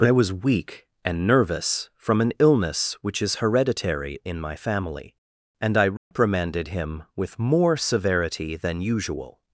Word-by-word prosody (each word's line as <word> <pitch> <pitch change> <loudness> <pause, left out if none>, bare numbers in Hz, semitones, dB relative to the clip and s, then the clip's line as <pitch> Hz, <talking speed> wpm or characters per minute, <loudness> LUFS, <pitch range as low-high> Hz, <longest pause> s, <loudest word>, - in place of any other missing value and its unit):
but 115 - +7
I - - +6
was 120 -7 +3
weak 95 +1 -2 0.2
and 90 0 -2
nervous 120 -8 +3
from 110 -1 +1
an 115 +1 +1
illness 130 - +4
which 100 0 -3
is 105 -1 +2
hereditary 105 - 0
in 85 -3 -7
my 75 -1 -7
family, 95 -1 -5 0.5
and 110 0 +1
I 100 -2 +6
reprimanded 90 -6 -2
him 80 -3 -7
with 95 0 -6
more 160 +8 +3
severity 90 - 0
than 85 0 -4
usual. 110 +1 -4
100 Hz, 150 wpm, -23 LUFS, 85-115 Hz, 0.5 s, but